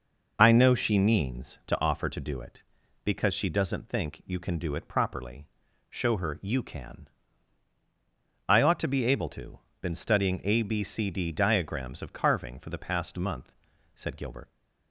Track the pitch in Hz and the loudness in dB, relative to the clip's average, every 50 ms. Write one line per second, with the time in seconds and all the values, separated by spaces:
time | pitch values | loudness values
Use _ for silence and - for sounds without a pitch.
0 | _ _ _ _ _ _ _ - 107 117 113 120 127 131 127 - - - 104 98 | _ _ _ _ _ _ _ 6 8 8 8 8 8 6 4 4 2 2 4 4
1 | 95 107 113 98 71 64 62 62 65 - - - _ - - - 76 78 76 - | 4 4 4 2 2 -2 -4 -8 -8 -10 -12 -14 _ -2 0 2 2 0 0 0
2 | - 76 - - 69 73 71 62 58 - _ - _ _ _ _ _ _ _ _ | -2 -4 -4 -4 -4 -4 -4 -6 -8 -12 _ -20 _ _ _ _ _ _ _ _
3 | _ 107 98 - - 101 92 - - 90 78 101 98 - 107 78 - _ - 110 | _ -4 -2 0 0 0 0 0 -2 0 2 2 2 2 0 -4 -6 _ -4 -2
4 | 85 73 - - _ - 92 87 - - 87 82 82 78 71 78 - _ - 127 | -2 -4 -6 -12 _ -6 -6 -4 -2 -4 -4 -2 -2 -4 -4 -4 -6 _ -2 -2
5 | 117 - - 67 62 62 62 69 71 _ _ _ _ _ _ _ _ _ - - | -2 0 -4 -8 -10 -10 -12 -14 -16 _ _ _ _ _ _ _ _ _ -10 -2
6 | - 117 113 92 87 80 73 - - 95 117 135 - - - 69 62 57 - - | 0 0 0 0 0 -4 -4 -4 -4 -2 -2 -2 -4 -4 -10 -10 -10 -10 -14 -16
7 | 73 _ _ _ _ _ _ _ _ _ _ _ _ _ _ _ _ _ _ _ | -18 _ _ _ _ _ _ _ _ _ _ _ _ _ _ _ _ _ _ _
8 | _ _ _ _ _ _ _ _ _ - 101 110 131 156 175 - - 139 135 135 | _ _ _ _ _ _ _ _ _ 4 4 6 6 4 2 2 0 0 0 0
9 | 120 120 139 107 87 73 - - 60 55 52 - _ _ _ _ - 90 82 - | 2 2 2 0 0 -6 -6 -8 -12 -12 -14 -18 _ _ _ _ -4 -4 -2 -2
10 | - - 110 101 101 92 92 90 - 98 107 117 113 95 107 107 101 - - - | 0 2 2 4 4 2 0 0 0 0 0 0 0 0 -2 -2 -2 -2 -2 -2
11 | 107 98 90 98 90 82 78 101 101 104 113 95 80 76 80 69 65 64 64 - | -2 -2 0 -2 -2 -2 0 0 2 2 2 2 0 -2 -4 -6 -6 -6 -8 -10
12 | 85 - - - - 151 131 90 - 60 62 65 - 80 82 80 - - 90 87 | -10 -12 -6 -2 0 0 0 0 -4 -10 -12 -12 -8 -8 -8 -8 -4 -2 -2 -2
13 | 87 - - 90 90 101 80 65 - - _ _ _ _ _ _ _ _ _ - | -2 -4 -4 -4 -2 -2 -4 -6 -8 -16 _ _ _ _ _ _ _ _ _ -8
14 | - 73 71 - 73 64 60 60 - _ _ _ _ _ _ _ _ _ | -6 -6 -6 -6 -10 -8 -8 -12 -16 _ _ _ _ _ _ _ _ _